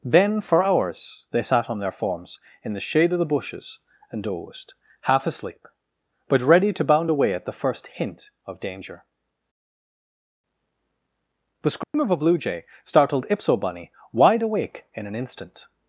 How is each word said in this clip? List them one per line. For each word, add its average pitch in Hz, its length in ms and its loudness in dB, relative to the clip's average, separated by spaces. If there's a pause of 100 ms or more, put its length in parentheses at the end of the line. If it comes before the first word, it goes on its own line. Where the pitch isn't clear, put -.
Then 196 380 4
for 170 220 4
hours 127 680 -2
they 117 120 0
sat 120 260 2
on 110 100 -4
their 98 120 -2
forms 87 480 -6 (240)
in 107 100 -6
the 101 60 -6
shade 165 340 2
of 175 60 -2
the 170 60 2
bushes - 540 -6 (320)
and 107 120 -6
dozed, 90 500 -8 (280)
half - 260 2
asleep, - 400 -8 (600)
but 131 140 2
ready 180 320 4
to 170 100 -4
bound 156 280 2
away 131 240 2
at 90 120 -6
the 107 60 -4
first - 360 -6
hint - 420 -8 (160)
of 95 140 -12
danger. 92 440 -12 (2500)
The 151 80 0
scream - 300 -6
of 254 100 0
a 180 60 4
blue 160 220 2
jay 87 260 -6 (220)
startled 143 440 4
ipso 160 280 2
bunny 87 340 -6 (220)
wide 185 280 6
awake 214 520 -4
in 107 120 -10
an 101 100 -8
instant. - 520 -10 (200)